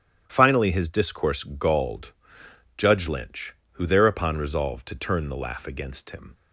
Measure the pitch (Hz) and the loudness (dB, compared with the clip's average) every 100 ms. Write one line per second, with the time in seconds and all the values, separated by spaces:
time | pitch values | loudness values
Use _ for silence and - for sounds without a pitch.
0 | _ _ _ - 131 135 104 87 82 104 | _ _ _ 6 6 6 4 2 0 0
1 | 104 - 78 69 - 71 82 76 64 55 | 0 0 -2 -2 -8 -2 2 2 0 -8
2 | - _ _ - - - _ - 101 104 | -14 _ _ -20 -20 -20 _ 0 2 2
3 | 82 69 57 - - _ _ - 87 95 | 0 -6 -8 -14 -14 _ _ -8 2 4
4 | 110 - 82 78 73 76 69 62 - 67 | 4 4 -2 -2 -2 -2 -2 -6 -10 -8
5 | - 90 73 67 62 58 - 67 67 65 | -4 -2 -2 -6 -8 -10 -10 -10 -8 -8
6 | - - 58 - _ | -10 -16 -18 -20 _